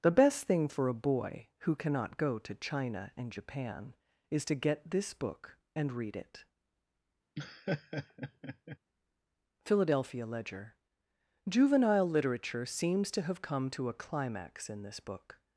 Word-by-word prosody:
The 170 - +9
best 280 +8 +8
thing 170 -6 +4
for 140 -2 0
a 125 - +1
boy 120 -2 -1
who 165 - +1
cannot 140 -7 -2
go 145 -8 +1
to 105 -1 -10
China 115 -6 -4
and 120 -1 -8
Japan 115 +3 -8 0.4
is 150 -2 0
to 155 - +1
get 150 +4 0
this 195 +1 0
book - - -8 0.2
and 145 -3 0
read 115 -4 -5
it. - - -12 3.2
Philadelphia 140 - +3
Ledger. 110 -2 -8 0.7
Juvenile 230 -4 +7
literature 130 -6 +1
seems 185 +9 +1
to 210 - 0
have 185 +1 -4
come 135 -3 -2
to 130 -2 -3
a - - -7
climax 120 - -6
in 105 -1 -9
this 100 +1 -10
book. - - -13
140 Hz, 135 wpm, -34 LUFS, 120-170 Hz, 3.2 s, The